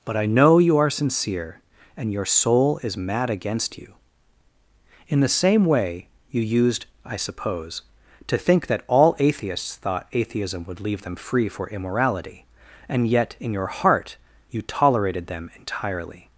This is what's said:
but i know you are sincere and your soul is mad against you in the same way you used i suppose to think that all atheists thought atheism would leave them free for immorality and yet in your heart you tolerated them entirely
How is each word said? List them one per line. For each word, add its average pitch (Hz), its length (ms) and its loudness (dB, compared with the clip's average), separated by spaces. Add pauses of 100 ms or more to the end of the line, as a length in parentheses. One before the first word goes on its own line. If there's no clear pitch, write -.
but - 120 -2
i 107 80 0
know 135 320 6
you 170 200 4
are 147 120 4
sincere 95 720 -4 (360)
and 117 140 -4
your 98 140 -2
soul 131 580 2
is 98 140 -6
mad 104 320 -4
against 107 480 -4
you - 180 -18 (1120)
in 143 140 2
the 135 80 4
same 202 360 4
way 98 420 0 (240)
you 120 100 0
used 117 440 2 (200)
i 113 120 -8
suppose 87 680 -8 (440)
to 120 100 0
think 180 300 2
that 113 200 -2
all 143 320 6
atheists 123 560 -2
thought - 380 -6
atheism 98 520 -4
would 90 160 -10
leave 101 200 -4
them 90 140 -8
free 113 340 0
for 92 200 -8
immorality 98 760 -4 (440)
and 120 180 0
yet 117 320 0
in 117 140 -6
your 95 140 -2
heart - 500 0 (320)
you 113 140 -6
tolerated 98 640 0
them 87 300 -10
entirely 87 680 -8 (100)